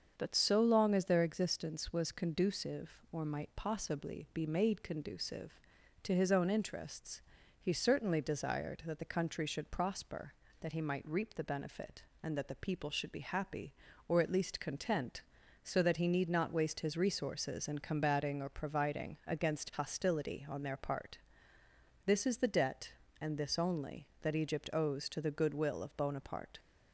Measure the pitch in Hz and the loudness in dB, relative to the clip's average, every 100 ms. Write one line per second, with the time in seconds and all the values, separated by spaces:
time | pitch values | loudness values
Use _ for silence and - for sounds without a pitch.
0 | _ - - - - 202 233 220 214 202 | _ -8 -2 0 4 6 8 8 8 4
1 | 180 175 170 - 180 - 160 156 - 170 | 4 4 4 2 0 0 -4 -6 -4 -2
2 | 165 - 175 156 190 - 151 147 160 - | -2 -2 -2 2 2 0 -6 -6 -8 -16
3 | - 165 156 147 - - 196 214 - 147 | -10 -6 -2 -4 -6 -6 -4 -4 -2 -4
4 | - - 151 - 156 165 226 202 - 156 | -4 -8 -6 -4 0 4 2 2 -4 -6
5 | 147 - - - - - - - - - | -6 -6 -6 -6 -10 -16 -20 -20 -20 -12
6 | - 185 185 190 175 214 196 - 156 - | 0 2 6 4 4 2 0 -6 -10 -12
7 | - - - - - _ - 160 - 277 | -12 -16 -16 -20 -20 _ -2 2 4 4
8 | 214 160 147 147 131 127 151 - 160 156 | 4 2 0 -2 0 -2 -2 -6 -8 -8
9 | 165 175 165 - 151 - 147 - 175 185 | -4 -2 -2 -2 -4 -4 -6 -2 -2 -4
10 | - - 143 - - - 160 160 156 139 | -10 -10 -10 -18 -20 -10 -6 -4 -2 -4
11 | - 165 214 - 151 143 143 - - - | -2 -2 -2 -6 -4 -4 -6 -10 -12 -12
12 | - - 160 143 135 135 - 180 147 - | -20 -10 -4 -4 -4 -6 -4 -4 -4 -6
13 | - 160 139 185 190 135 139 - - - | -6 -10 -4 -4 -4 -8 -10 -14 -20 -20
14 | - 170 160 185 185 - - 143 - 196 | 2 2 4 2 0 -6 -6 -6 0 0
15 | 120 - - - - - - 190 175 165 | 0 -8 -18 -20 -20 -18 0 4 4 4
16 | 175 180 170 175 160 165 156 - 156 156 | 2 2 4 2 2 2 0 0 -4 2
17 | 196 - 139 - - - - 147 - 151 | 2 2 -4 -4 -6 -4 -4 -6 -2 2
18 | 147 143 143 143 139 - 147 151 147 - | 4 2 2 -2 -6 -6 -2 0 0 -2
19 | - 147 - 165 160 151 - - 143 - | -6 -8 -6 0 0 0 -4 -4 -4 0
20 | 190 160 - - 147 143 143 135 - 139 | 2 2 -2 -6 -6 -6 -4 -4 -4 -4
21 | - - - - - - - - - - | -6 -18 -20 -20 -20 -20 -20 -20 -20 -6
22 | - 202 262 233 233 180 131 - - - | 2 2 2 2 4 4 4 0 -14 -16
23 | - - 156 151 143 - 175 170 135 - | -20 -6 -4 -2 0 2 2 0 -2 -10
24 | - - 156 156 151 147 - 160 156 139 | -14 -4 0 0 0 -2 0 0 2 0
25 | - - 151 143 156 139 151 85 104 - | -4 -2 -2 2 2 2 0 0 -6 -2
26 | 143 143 - - - - - _ _ | -2 -2 -6 -8 -8 -16 -20 _ _